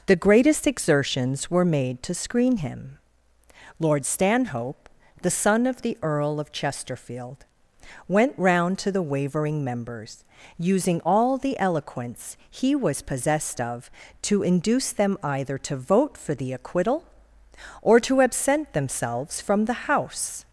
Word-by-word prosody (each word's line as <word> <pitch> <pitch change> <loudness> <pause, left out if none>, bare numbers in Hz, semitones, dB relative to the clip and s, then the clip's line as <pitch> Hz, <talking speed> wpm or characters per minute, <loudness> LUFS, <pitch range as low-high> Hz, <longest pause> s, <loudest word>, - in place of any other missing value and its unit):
The 195 - +8
greatest 230 - +5
exertions 140 - +1
were 180 +1 +4
made 130 -7 -1
to 180 - -5
screen 245 +6 +1
him. 135 - -10 0.8
Lord 150 -3 +1
Stanhope, 190 - 0 0.3
the 180 - 0
son 215 +7 +3
of 260 -1 -4
the 230 -1 -3
Earl 150 -1 -1
of 150 0 -8
Chesterfield, 130 -3 -8 0.6
went 215 +9 +3
round 180 +1 +2
to 200 - -2
the 195 -1 -1
wavering 150 +1 -3
members, 120 -2 -9 0.3
using 180 -1 +1
all 230 +10 +3
the 265 -2 -4
eloquence 145 - -4
he 270 +3 0
was 170 - -1
possessed 150 +3 -2
of 120 0 -7 0.3
to 205 -1 +1
induce 210 +10 +1
them 200 -2 +1
either 140 -1 -4
to 135 +2 -6
vote 195 - +2
for 155 - -5
the 130 -2 -6
acquittal, 180 - -2 0.8
or 230 +2 +8
to 265 +3 +3
absent 275 +3 +2
themselves 130 0 -3
from 210 +1 +1
the 245 +3 -4
House. 290 - -1
170 Hz, 135 wpm, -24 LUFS, 135-220 Hz, 0.8 s, The